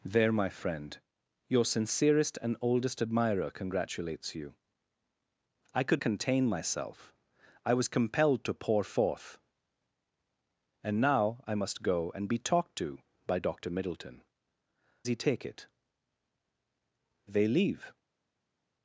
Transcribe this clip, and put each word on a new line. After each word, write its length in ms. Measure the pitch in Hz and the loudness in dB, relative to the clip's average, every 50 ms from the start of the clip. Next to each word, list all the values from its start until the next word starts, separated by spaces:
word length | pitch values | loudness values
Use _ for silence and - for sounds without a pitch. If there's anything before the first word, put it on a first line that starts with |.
| _ | _
There, 280 | 98 104 117 113 113 | 2 4 4 4 6
my 180 | 113 107 98 92 | 4 2 0 0
friend, 480 | - - - 95 82 76 73 73 - - _ _ _ _ _ _ _ _ _ | -2 -4 -4 -4 -4 -4 -8 -12 -14 -16 _ _ _ _ _ _ _ _ _
your 160 | _ 127 123 113 | _ 2 2 2
sincerest 760 | - - 113 110 - - - 151 147 151 151 151 - - - | 2 0 0 0 0 0 2 4 4 4 4 2 0 -4 -6
and 160 | - 117 113 - | -4 -4 -4 -2
oldest 440 | 123 120 123 127 123 127 - - 117 | 0 0 2 2 0 -2 -2 -4 -4
admirer 480 | 113 113 117 117 113 104 95 82 71 | 0 2 2 2 4 2 0 0 -2
congratulates 840 | - - 101 92 90 92 85 - - - 85 82 78 - - - - | -4 -6 -6 -2 -2 -2 -2 -2 -6 -6 -6 -6 -6 -6 -10 -10 -8
you. 220 | 80 71 69 - _ _ _ _ _ _ _ _ _ _ _ _ _ _ _ _ _ _ _ _ _ _ _ _ | -8 -10 -10 -14 _ _ _ _ _ _ _ _ _ _ _ _ _ _ _ _ _ _ _ _ _ _ _ _
I 80 | 127 135 | -2 2
could 180 | - 165 143 | 2 0 2
contain 480 | - 120 104 98 - 131 131 135 131 | 2 0 0 0 0 0 2 2 2
myself; 680 | 117 98 82 - - - 76 65 53 - - - - _ _ _ _ _ _ - - _ _ _ | 2 0 0 -2 -4 -4 -4 -6 -6 -10 -14 -20 -20 _ _ _ _ _ _ -20 -20 _ _ _
I 120 | 113 123 | 0 0
was 120 | 123 123 | 0 0
compelled 560 | - - 131 117 107 - 151 156 151 135 110 _ | 0 0 0 0 0 2 2 4 4 2 0 _
to 100 | - 95 | -6 -6
pour 280 | _ - - 110 104 98 | _ -2 0 0 0 0
forth. 540 | - - 131 110 90 73 - - - - _ _ _ _ _ _ _ _ _ _ _ _ _ _ _ _ _ _ _ _ _ _ _ _ _ _ _ _ _ - | 0 0 2 2 2 0 -4 -12 -20 -20 _ _ _ _ _ _ _ _ _ _ _ _ _ _ _ _ _ _ _ _ _ _ _ _ _ _ _ _ _ -4
And 160 | 110 104 107 | -2 2 2
now 440 | 127 143 143 120 104 107 120 123 - | 4 4 4 4 2 2 0 -4 -6
I 80 | - 107 | -4 -2
must 300 | 104 98 - - - - | -2 -2 -4 -6 -2 0
go 280 | 104 90 85 82 87 - | 0 0 0 0 -4 -4
and 120 | 98 101 | -6 -2
be 120 | 98 120 117 | -2 -2 -2
talked 360 | _ - 175 175 170 _ _ | _ 2 0 0 0 _ _
to 240 | - 90 76 69 67 _ _ _ _ _ | -6 -6 -6 -6 -12 _ _ _ _ _
by 120 | - 90 92 | -2 -2 0
Doctor 300 | - 87 80 - - 87 | 0 -2 -4 -2 -8 -4
Middleton. 540 | 87 92 92 92 82 - - 65 62 - _ _ _ _ _ _ _ _ _ _ _ _ _ _ _ _ _ | -4 -2 -4 -4 -6 -8 -12 -16 -16 -18 _ _ _ _ _ _ _ _ _ _ _ _ _ _ _ _ _
He 80 | 123 120 | -4 -4
take 280 | - - 151 127 - - | 0 0 -2 -2 0 -6
it? 220 | - - - - _ _ _ _ _ _ _ _ _ _ _ _ _ _ _ _ _ _ _ _ _ _ _ _ _ _ _ _ _ _ _ _ | -12 -12 -12 -20 _ _ _ _ _ _ _ _ _ _ _ _ _ _ _ _ _ _ _ _ _ _ _ _ _ _ _ _ _ _ _ _
They 200 | - 101 104 104 | -2 2 2 4
leave?" 480 | 110 117 170 202 156 85 - - - - _ _ _ _ _ _ _ _ _ _ _ _ _ _ _ _ _ | 4 4 4 2 2 0 -4 -10 -20 -20 _ _ _ _ _ _ _ _ _ _ _ _ _ _ _ _ _